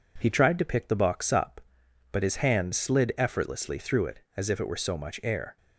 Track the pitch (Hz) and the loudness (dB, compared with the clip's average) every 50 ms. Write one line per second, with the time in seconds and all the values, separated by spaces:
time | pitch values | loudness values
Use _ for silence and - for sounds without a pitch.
0 | _ _ _ - - 117 - - 139 143 175 175 165 - - 117 - - 90 101 | _ _ _ -2 -2 0 4 6 4 4 4 0 -2 0 0 -2 0 0 2 2
1 | 101 87 90 - - - 127 101 - - - - - _ _ _ _ _ _ _ | 4 2 2 -2 -2 2 2 2 0 0 -8 -20 -20 _ _ _ _ _ _ _
2 | _ _ - 98 95 95 - - - 135 117 101 90 90 90 - - - 127 135 | _ _ -2 0 0 0 0 0 2 2 2 2 2 0 -4 -4 -2 2 2 2
3 | 127 - - - 127 120 - - 78 - 67 - - - 71 69 - - 135 120 | 2 2 2 -2 -2 -2 0 -2 -2 -2 -4 -8 -6 -6 -6 -6 -2 0 0 0
4 | 90 65 - - - _ _ - 98 104 101 - - - 85 - - - 90 78 | 0 -2 -6 -12 -20 _ _ -6 -2 -2 -2 -2 -2 -4 -4 -4 -4 -4 -4 -4
5 | 73 76 - - - 120 110 80 50 - - _ _ _ _ | -6 -8 -8 -6 -4 -4 -4 -4 -6 -10 -14 _ _ _ _